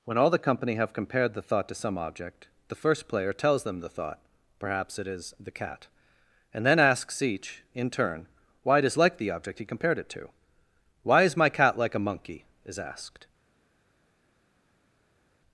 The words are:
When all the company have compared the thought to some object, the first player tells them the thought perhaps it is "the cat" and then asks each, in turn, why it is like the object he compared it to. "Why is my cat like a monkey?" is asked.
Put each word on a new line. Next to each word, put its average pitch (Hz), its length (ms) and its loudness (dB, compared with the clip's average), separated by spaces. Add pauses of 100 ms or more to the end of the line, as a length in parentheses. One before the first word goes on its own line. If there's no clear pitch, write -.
When 113 140 -2
all 143 140 6
the 170 80 2
company 123 360 0
have 110 180 -2
compared 117 420 -2
the 104 80 -8
thought 104 240 0
to - 80 -10
some 101 220 -4
object, 85 500 -10 (220)
the 110 60 -8
first 151 320 0
player 98 260 -2
tells 147 300 2
them 92 180 -6
the 85 80 -10
thought 80 300 -8 (380)
perhaps 98 400 -4
it 101 80 -8
is 92 340 -10
"the 101 120 -14
cat" 80 340 -10 (680)
and 110 140 -6
then 156 140 6
asks 135 420 2
each, 117 420 -4 (120)
in 123 160 -4
turn, 90 360 -2 (360)
why 139 160 4
it 139 60 2
is 127 120 0
like 175 200 4
the 104 120 -2
object 87 300 -8
he 110 60 -8
compared 123 340 -2
it - 100 -12
to. - 220 -14 (720)
"Why 135 180 6
is 180 160 2
my 156 120 4
cat 135 280 4
like 117 160 0
a 110 60 -2
monkey?" 98 480 -6 (180)
is 95 140 -10
asked. - 480 -12 (2250)